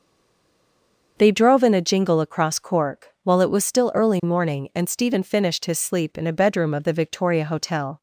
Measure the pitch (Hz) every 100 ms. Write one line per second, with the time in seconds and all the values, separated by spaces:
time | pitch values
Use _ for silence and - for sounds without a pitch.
0 | _ _ _ _ _ _ _ _ _ _
1 | _ _ 208 196 233 262 240 190 170 190
2 | 190 160 156 - 156 - - 175 143 -
3 | - _ 185 180 180 202 - 254 240 -
4 | 220 190 170 175 170 139 139 170 175 -
5 | 240 208 185 208 185 - - 160 - 180
6 | 156 - 165 160 202 196 160 147 156 160
7 | 160 - 180 165 151 160 - 160 135 147